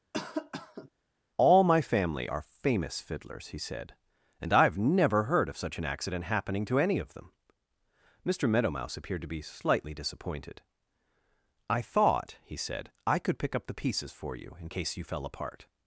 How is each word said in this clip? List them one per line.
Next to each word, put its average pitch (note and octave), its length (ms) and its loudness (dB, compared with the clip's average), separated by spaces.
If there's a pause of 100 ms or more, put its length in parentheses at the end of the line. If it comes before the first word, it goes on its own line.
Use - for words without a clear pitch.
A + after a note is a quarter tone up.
(1400)
"All F3 260 8
my E3 180 6
family D#2+ 480 0
are D2 140 -4
famous - 580 -2
fiddlers," - 480 -8
he D#2 100 -10
said. - 380 -8 (460)
"And E2+ 100 -2
I've A2 260 6
never A#2 460 4
heard B2+ 240 2
of D2 100 -8
such E2 200 -4
an E2 80 -4
accident E2+ 400 -4
happening G2+ 400 -2
to B2+ 140 2
any F3+ 180 2
of - 160 -6
them." - 180 -16 (920)
Mister E3+ 240 0
Meadow A2 240 4
Mouse C2 260 -6
appeared F2 260 -4
to D2+ 60 -8
be D#2+ 140 -6
slightly - 520 -2
disappointed. - 680 -8 (1040)
"I A#2 140 0
thought," B2+ 600 2
he - 140 -12
said, - 360 -8 (140)
"I C#3 140 2
could - 180 -2
pick - 160 -4
up B2 140 -4
the A2 60 -10
pieces G2+ 380 -4
for C#2+ 220 -8
you, A1 260 -12
in E2 80 -10
case E2 280 -6
you E2+ 80 -6
fell D2 240 -6
apart." - 420 -10 (180)